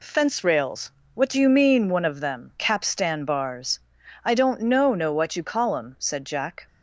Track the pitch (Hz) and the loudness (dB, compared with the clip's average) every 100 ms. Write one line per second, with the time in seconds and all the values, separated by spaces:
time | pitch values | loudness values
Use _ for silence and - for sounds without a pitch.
0 | - 302 294 - 180 156 135 - - _ | -2 0 0 0 2 2 0 -6 -14 _
1 | _ - 269 269 269 269 277 254 196 180 | _ -2 0 4 4 6 6 4 2 0
2 | 170 143 143 127 127 - - 208 - - | 0 -2 -4 -4 -10 -6 -2 -2 -4 -2
3 | 175 156 143 143 135 123 127 - _ _ | -2 -2 -2 -2 -2 -6 -6 -8 _ _
4 | - - - 233 262 240 226 254 277 190 | -20 -8 -2 2 2 0 0 2 2 2
5 | 160 151 160 175 160 220 240 147 117 131 | 0 0 -2 -4 -4 -2 -2 -2 -8 -10
6 | - 143 139 147 147 - - _ | -6 -6 -6 -6 -6 -10 -20 _